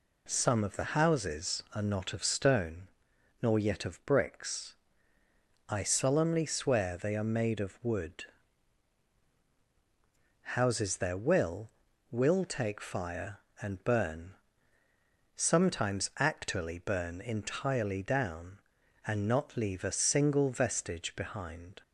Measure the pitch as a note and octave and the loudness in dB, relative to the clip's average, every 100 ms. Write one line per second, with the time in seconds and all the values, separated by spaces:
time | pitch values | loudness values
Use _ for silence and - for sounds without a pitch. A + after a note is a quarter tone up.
0 | _ _ - - - A2+ G2+ - - D3+ | _ _ -6 0 2 2 2 -4 -2 4
1 | E3 D3+ G2 D2+ F2 - - A2 G#2 G2 | 4 4 0 -6 -6 -8 -6 -4 0 0
2 | - G2 - - C#3 B2+ E2 E2+ F#2+ _ | -4 -4 -4 2 4 4 0 -8 -16 _
3 | _ _ _ _ A#2+ A2 G#2 G2 G2+ - | _ _ _ _ 2 4 2 0 -6 -8
4 | - C#3 E2 - - - - - _ _ | 2 2 2 -6 -10 -10 -12 -18 _ _
5 | _ _ _ _ _ _ - G#2 F#2 - | _ _ _ _ _ _ -6 -4 0 2
6 | C3 C#3+ E3 E3 D3+ - - A#2+ F#2 F2 | 4 4 2 0 0 -2 2 2 2 -2
7 | G#2 G#2+ A2 A2+ A2+ G#2+ F#2+ - A#2+ G#2+ | -2 -2 0 2 0 0 -4 -4 -2 -2
8 | D#2+ - - _ _ _ _ _ _ _ | -2 -10 -18 _ _ _ _ _ _ _
9 | _ _ _ _ _ _ _ _ _ _ | _ _ _ _ _ _ _ _ _ _
10 | _ _ _ _ - - B2 A2+ G2+ - | _ _ _ _ -6 2 2 2 -2 -2
11 | F2+ F#2 B2 F3+ F2+ F#2 A2 _ _ _ | -2 -2 2 2 2 -4 -12 _ _ _
12 | _ A#2 C3+ F#3+ F3 - A2 G#2 - G#2+ | _ 2 4 4 0 -2 -4 -4 -6 -4
13 | F2 E2+ F#2+ G2+ _ - G#2 F#2+ - A#2+ | -4 -6 -8 -12 _ -10 -6 -2 2 2
14 | E2+ D#2+ F2+ - _ _ _ _ _ _ | 2 -4 -12 -18 _ _ _ _ _ _
15 | _ _ _ - - E3 F#3 - G#2 G2 | _ _ _ -4 2 4 4 2 -2 0
16 | - - D3 - - G2 E2 F2 - F#2 | -6 0 0 0 -4 -4 -4 -6 -2 -2
17 | E2+ F2 A#2+ G#2+ - - C#3 C3 G#2 F#2+ | -2 -8 -6 -6 -6 -4 -2 0 0 -2
18 | F#2+ C3 A2 E2 F2 G2 _ _ _ _ | 0 0 0 -4 -12 -18 _ _ _ _
19 | - G#2+ G2+ B2+ - - G#2 F2+ G2 - | -4 -2 2 2 0 -4 -4 -2 -4 0
20 | - D3 D3 C#3+ C#3 B2+ A#2+ - - E2+ | 2 4 4 4 2 2 0 0 -6 -6
21 | - - G2 G#2+ E2+ E2 E2+ G2+ _ | -8 -6 -6 -6 -8 -10 -14 -18 _